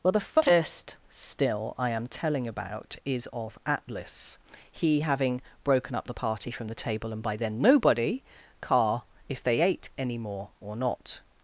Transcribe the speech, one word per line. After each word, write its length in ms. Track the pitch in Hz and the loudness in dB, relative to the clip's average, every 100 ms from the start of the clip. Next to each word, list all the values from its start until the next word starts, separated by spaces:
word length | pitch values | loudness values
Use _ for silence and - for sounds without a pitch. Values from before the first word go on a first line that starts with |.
Well, 80 | 185 | 4
the 80 | 202 | 2
first 760 | - 214 - 175 156 - - - - | 2 2 6 4 4 -2 -4 -12 -10
still 640 | - - - 131 107 110 - | 0 0 2 2 0 -4 -4
I 140 | 123 | -2
am 160 | 113 120 | -2 -2
telling 400 | - 160 147 120 | -2 0 0 -2
about 480 | 101 95 107 - - | -6 -6 -8 -8 -6
is 240 | - 127 - | -4 -2 -2
of 280 | 120 113 - - | -6 -8 -8 -4
Atlas, 720 | 143 - 101 - - - - - - - | -4 -4 -10 -4 -2 -2 -6 -18 -20 -20
he 300 | - 165 147 | -2 2 2
having 400 | 156 135 131 127 - - | 2 0 0 -2 -8 -6
broken 320 | - 131 - | 2 2 2
up 120 | 117 - | -6 -6
the 60 | |
party 360 | 120 117 110 - | -4 -2 -2 -4
from 180 | - 110 | -4 -4
the 60 | |
table 380 | 113 - 110 113 | -4 -2 -4 -4
and 100 | 110 | -4
by 140 | 110 107 | -4 -2
then 240 | 113 107 | -4 4
nobody 640 | 143 285 147 117 123 254 - - - _ | 6 6 6 4 0 -2 -8 -20 -20 _
car 400 | - 131 110 117 - - - | 0 2 4 0 -6 -20 -10
if 160 | 131 | -4
they 160 | 127 120 | 0 2
ate 300 | 180 - - - | 2 0 -6 -4
any 180 | 127 120 | -4 -4
more 340 | 110 98 101 _ | -6 -8 -10 _
or 140 | 101 | -10
not. 460 | 110 127 - - - _ _ | -2 -2 -2 -6 -8 _ _